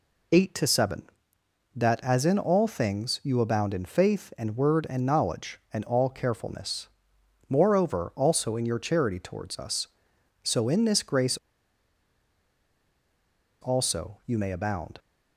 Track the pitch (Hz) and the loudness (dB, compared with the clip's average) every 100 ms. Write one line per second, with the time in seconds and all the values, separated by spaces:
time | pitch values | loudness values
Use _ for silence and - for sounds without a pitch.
0 | _ _ _ 170 190 - 156 - 107 - | _ _ _ 4 4 -2 0 2 2 -2
1 | - _ _ _ _ _ _ 120 117 117 | -10 _ _ _ _ _ _ 0 2 2
2 | 127 127 151 202 - 185 220 - 107 101 | 2 2 2 0 2 2 2 0 -2 -2
3 | 120 - 143 123 110 107 104 95 90 - | -4 -6 -2 0 2 2 0 -4 -2 2
4 | 196 202 - - 110 110 143 160 - 131 | 2 2 -6 -8 -6 0 2 0 -2 -2
5 | 127 151 98 78 - - _ 110 104 120 | 0 2 0 -4 -10 -14 _ -8 -2 0
6 | 131 131 131 110 104 - - - - _ | 0 0 -4 -2 -6 -8 -8 -8 -10 _
7 | _ _ _ _ _ 135 196 202 175 90 | _ _ _ _ _ 2 4 4 2 -2
8 | 87 - 139 165 - 113 117 117 - 165 | -4 0 2 2 0 -2 -2 -2 0 0
9 | 123 90 - 104 - - - - - _ | 2 -2 -8 -12 -10 -10 -6 -6 -6 _
10 | _ _ _ _ - 127 113 180 226 208 | _ _ _ _ -2 0 2 2 2 0
11 | - 135 127 - _ _ _ _ _ _ | 2 0 0 -2 _ _ _ _ _ _
12 | _ _ _ _ _ _ _ _ _ _ | _ _ _ _ _ _ _ _ _ _
13 | _ _ _ _ _ _ - 127 123 85 | _ _ _ _ _ _ -2 0 0 -4
14 | 85 101 - 113 98 90 104 95 78 - | -6 -12 -4 -2 0 -2 -2 -4 -6 -14
15 | _ _ _ | _ _ _